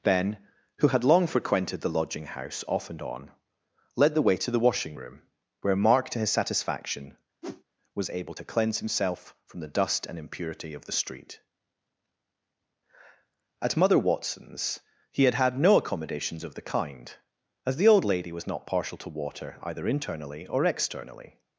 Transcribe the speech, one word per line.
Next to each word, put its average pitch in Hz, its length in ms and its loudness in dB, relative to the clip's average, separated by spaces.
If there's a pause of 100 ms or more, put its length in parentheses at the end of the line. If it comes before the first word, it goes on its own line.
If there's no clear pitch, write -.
Ben, 95 340 2 (420)
who 151 80 6
had 127 160 4
long 165 240 6
frequented 95 540 0
the 85 80 0
Lodging 80 360 -2
House 67 420 -8
off - 220 -2
and 80 120 -8
on, 65 300 -8 (640)
led 147 200 4
the 156 60 4
way 101 160 6
to - 140 -4
the 117 80 2
washing 113 360 2
room, 64 300 -12 (380)
where 98 140 2
Mark, 113 360 4
to 120 80 -4
his 107 120 0
satisfaction, 71 880 -4 (760)
was 98 160 -4
able 82 240 -6
to 80 120 -12
cleanse 110 360 0
himself 98 540 -4 (120)
from 90 140 -12
the 76 140 -8
dust - 320 0
and 85 120 -8
impurity 80 540 -8
of 73 140 -12
the - 60 -10
street. - 480 -8 (2250)
At - 140 0
Mother 180 220 6
Watson's - 840 -2 (320)
he 135 120 2
had 127 100 6
had 127 240 0
no 185 180 6
accommodations 80 680 -2
of 76 100 -10
the - 80 -10
kind, 71 540 -6 (500)
as 131 120 0
the 196 100 4
old 208 160 8
lady 90 280 0
was 85 140 -8
not 85 200 -4
partial 90 320 -2
to - 120 -10
water 73 520 -8
either 82 260 -4
internally 80 580 -4
or 135 180 0
externally. 62 760 -4 (200)